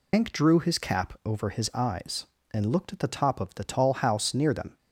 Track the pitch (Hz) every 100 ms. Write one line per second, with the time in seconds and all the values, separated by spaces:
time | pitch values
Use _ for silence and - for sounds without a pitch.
0 | _ 208 226 - 151 165 170 - - 95
1 | 92 - 110 107 104 - 107 120 123 92
2 | - - - _ _ 110 104 165 - -
3 | 135 - 139 - 95 - 98 - 131 131
4 | 127 107 - 123 151 123 - _ _